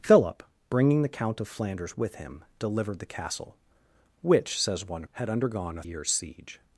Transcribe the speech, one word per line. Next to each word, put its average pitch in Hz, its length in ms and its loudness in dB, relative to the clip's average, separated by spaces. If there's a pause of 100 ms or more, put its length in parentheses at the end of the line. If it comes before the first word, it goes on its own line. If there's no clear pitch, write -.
Philip, 135 400 6 (280)
bringing 143 340 6
the 139 60 -2
count 110 300 -4
of 107 80 -4
Flanders 92 480 -6
with 113 200 -2
him, 73 280 -12 (140)
delivered 104 420 -2
the - 60 -8
castle, - 500 -10 (680)
which, - 380 4
says 95 240 -2
one 85 280 -8
had 117 180 -4
undergone 110 480 -2
a 82 40 -10
years' 82 280 -8
siege. - 520 -6 (160)